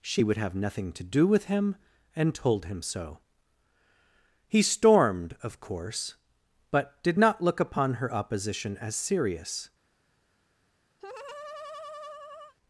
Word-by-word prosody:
She - - +1
would 105 -1 +1
have 100 -4 -4
nothing 100 -2 -5
to - - -12
do 140 - +4
with 205 0 +4
him, 200 +1 0 0.4
and 160 0 +1
told 110 -8 0
him 90 0 -9
so. - - -7 1.3
He 215 -1 +5
stormed, 200 - +5
of - - -10
course, - - -7 0.6
but 140 0 -1
did 175 +3 +2
not 220 -4 +5
look 175 0 +1
upon 140 -6 0
her 125 0 -5
opposition 105 -1 -5
as 110 0 -7
serious. 195 - -2
130 Hz, 120 wpm, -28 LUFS, -, 1.3 s, He